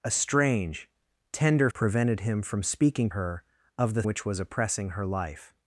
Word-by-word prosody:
A - - -3
strange, 125 - +2 0.4
tender 150 -3 +4
prevented 115 -1 +1
him 105 0 -1
from 105 -1 -4
speaking 130 - +2
her 90 -3 -6 0.3
of 120 -3 +1
the 115 - +1
which 105 -1 -2
was 100 -2 -3
oppressing 100 0 -2
her 100 +2 -5
life. 95 -5 -6
105 Hz, 160 wpm, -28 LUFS, 95-120 Hz, 0.4 s, tender